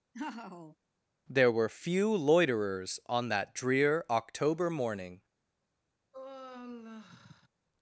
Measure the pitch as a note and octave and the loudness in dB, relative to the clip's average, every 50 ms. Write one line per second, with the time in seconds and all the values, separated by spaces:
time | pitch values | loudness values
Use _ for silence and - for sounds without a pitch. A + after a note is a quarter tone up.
0 | _ _ _ A3+ D4 D4+ G#3+ A#3 A3+ F#3+ F3+ F3 E3 D#3 D3+ _ _ _ _ _ | _ _ _ -10 -10 -10 -10 -12 -14 -14 -16 -16 -18 -20 -20 _ _ _ _ _
1 | _ _ _ _ _ - C3 C3+ B2+ B2 A2+ A2+ A2+ G#2+ - - - E3+ F3 F#3+ | _ _ _ _ _ 0 4 6 6 6 6 4 0 0 -2 -8 -4 -2 0 2
2 | G3+ A3 A3 F#3+ C#3 C#3+ D#3 F3 F3 C#3 A#2+ G#2+ G#2 G2 F#2+ F#2+ F#2 F#2+ - - | 2 2 0 2 4 6 6 6 6 4 2 0 0 -2 -4 -6 -8 -10 -12 -12
3 | _ - A#2+ A#2+ B2 A#2 G#2+ G2 G2 - _ - B2+ B2+ C3 C3+ C#3+ D3 D3+ E3 | _ -4 -2 -2 -2 0 -2 -2 -2 -4 _ -6 -2 0 2 4 4 2 2 -2
4 | - - A#2 A2+ - - - - C#3 D3+ E3 D#3+ F3+ E3+ E3 D3+ B2 A2+ G#2+ G2 | -2 0 -2 -2 -2 -4 -6 -2 0 0 0 0 -2 -4 -2 -2 -4 -4 -4 -6
5 | F#2 F2+ F2+ F#2 _ _ _ _ _ _ _ _ _ _ _ _ _ _ _ _ | -8 -12 -14 -18 _ _ _ _ _ _ _ _ _ _ _ _ _ _ _ _
6 | _ _ _ C4 C4 C4+ C4+ C4 C4 C4 B3+ B3 B3 B3 A#3+ A#3 A3+ A3+ A3 A3 | _ _ _ -18 -16 -16 -16 -16 -16 -16 -16 -16 -14 -14 -16 -16 -16 -16 -18 -18
7 | G#3 F#3 - - - - - _ _ _ _ _ _ _ _ _ | -18 -20 -20 -20 -20 -20 -20 _ _ _ _ _ _ _ _ _